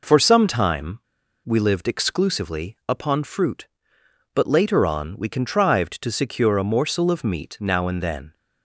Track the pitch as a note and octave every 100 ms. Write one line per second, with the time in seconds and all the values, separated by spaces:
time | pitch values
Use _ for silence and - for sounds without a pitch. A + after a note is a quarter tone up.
0 | - D3+ - A#3 G#3+ A#2 F#2 D2+ D2+ G#2+
1 | _ _ _ _ - A2+ G#2 F#2+ C3 -
2 | - - G3 - F2 D#2 F2 - - -
3 | D3+ C#3+ C#3+ - E3 - - _ _ _
4 | _ _ _ - - D3 G#3+ F#3 F2+ D2+
5 | D2+ - G2+ B2+ B2 G#3 F#3+ A2+ E2+ -
6 | A#2+ - C3 - A2+ G2+ G2 A2+ D3+ -
7 | F3 F3 A2 E2+ - - G2 F2+ F2+ F2+
8 | F2 D2 D2 _ _ _